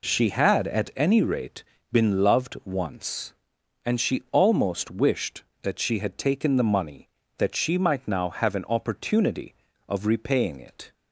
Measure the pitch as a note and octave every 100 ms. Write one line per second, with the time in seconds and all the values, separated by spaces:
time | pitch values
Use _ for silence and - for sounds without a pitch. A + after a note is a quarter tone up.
0 | - - A2 A#2+ D#3+ F3 F#2 A2 G#2 -
1 | D#3+ A3 A#2+ D2+ B1+ - - _ _ A#2
2 | A2 G2 G2+ B2 B2+ - G2 F#2 D#2+ -
3 | - - - _ _ _ _ _ A#2+ A#2+
4 | - C3 - C#3 G3 G3 G2 F2 - F#2
5 | C3+ F#2+ - - _ _ G2 - - A2
6 | G2+ - C#3+ C#3 D3+ C3 A2+ G2+ D#2 C#2
7 | - _ _ - G2+ - - F3+ F#3 C3+
8 | - F#2+ F2+ - A2 G2 - A#2 - G#2
9 | - G#3+ E3 E2 A#1+ _ _ _ - G2
10 | G#2 A2+ - C3 G2+ C#2 A1+ - - _
11 | _